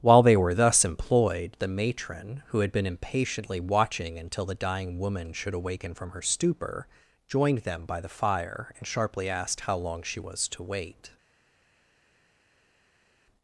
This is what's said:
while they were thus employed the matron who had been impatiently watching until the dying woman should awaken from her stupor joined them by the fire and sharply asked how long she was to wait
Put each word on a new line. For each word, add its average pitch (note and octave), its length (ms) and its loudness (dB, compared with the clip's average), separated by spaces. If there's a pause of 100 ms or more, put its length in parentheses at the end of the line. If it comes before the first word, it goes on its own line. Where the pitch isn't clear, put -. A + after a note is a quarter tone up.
while A#2+ 220 10
they A#2 120 10
were F2+ 200 4
thus A#2 280 6
employed F2+ 760 0
the - 80 -2
matron G2 800 -6
who A2+ 120 0
had G2+ 120 0
been G2 160 0
impatiently G2 720 -4
watching F2+ 580 0
until E2+ 300 -6
the F#2+ 80 -4
dying F#2 420 -4
woman F#2 340 -4
should F#2+ 220 -6
awaken F2+ 400 -6
from F2+ 180 -10
her F2+ 120 -12
stupor - 640 0 (400)
joined C#3 320 2
them E2 260 -6
by E2+ 160 -6
the E2+ 80 -12
fire - 680 -4
and - 100 -12
sharply G2 420 -4
asked F#2 320 -4
how G2 160 -2
long E2+ 240 -6
she - 180 -8
was - 300 -6
to - 140 -10
wait F#2 480 -8 (2250)